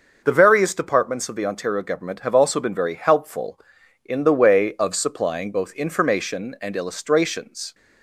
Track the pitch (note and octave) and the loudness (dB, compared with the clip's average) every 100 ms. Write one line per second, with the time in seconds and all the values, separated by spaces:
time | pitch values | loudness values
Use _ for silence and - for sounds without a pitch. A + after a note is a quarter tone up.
0 | _ _ - C3 G3+ G#3+ F#3 - D#3+ C3+ | _ _ 0 6 6 6 2 -2 0 0
1 | A#2+ B2+ - A2 G2+ G2+ A#2+ G2+ F#2 E2+ | 0 -6 -6 -4 -6 -4 -4 -4 -6 -8
2 | F2+ G2 B2 B2+ C#3+ D#3 A#2+ F#2+ E2+ E2 | -8 -8 2 4 4 2 -4 -2 -4 -2
3 | - D3+ - - - - _ _ _ _ | 0 0 -2 -10 -10 -12 _ _ _ _
4 | - C3 D3 C#3 A#2 G2 G#2 - G2 - | -8 -2 0 4 6 6 2 -2 -4 -2
5 | - - F#2 E2 G2+ G2+ F#2+ - D#3 - | -6 -4 -4 -4 -4 -6 -6 -8 -6 -2
6 | D#3 G2 - F#2+ A2+ - G2+ G2 F2+ - | 0 0 -4 -8 -10 -10 -8 -8 -8 -10
7 | - D3+ E3 - - - - _ _ _ | 0 0 0 -6 -12 -16 -16 _ _ _